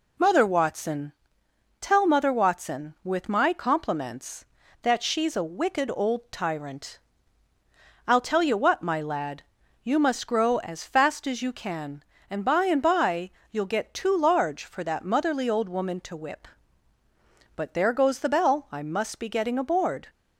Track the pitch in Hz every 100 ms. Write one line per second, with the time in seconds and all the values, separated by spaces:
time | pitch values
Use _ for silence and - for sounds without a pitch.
0 | _ _ 370 359 208 175 156 - - 147
1 | 147 _ _ _ _ _ _ _ - 403
2 | 381 294 277 247 190 175 - 139 151 -
3 | 185 185 - 208 285 330 247 320 - 160
4 | 127 120 - - - _ _ _ 240 240
5 | - - 311 208 160 180 359 320 262 -
6 | 208 240 _ - 170 156 147 139 - -
7 | _ _ _ _ _ _ _ _ - _
8 | - 247 - 320 330 208 294 339 175 160
9 | 151 147 143 143 _ _ _ _ 226 302
10 | 285 233 - 233 233 247 - 160 - 262
11 | 285 294 277 240 254 240 220 165 147 143
12 | _ _ _ 202 202 320 381 294 320 370
13 | 220 170 185 _ _ 214 190 220 - -
14 | 381 392 302 349 170 147 - - 165 156
15 | 180 226 330 285 247 214 196 180 185 180
16 | - 160 151 - - _ _ _ _ _
17 | _ _ _ _ _ - 151 170 202 247
18 | 269 262 277 294 349 294 - 143 151 175
19 | 214 - 226 220 220 254 269 349 285 135
20 | - _ _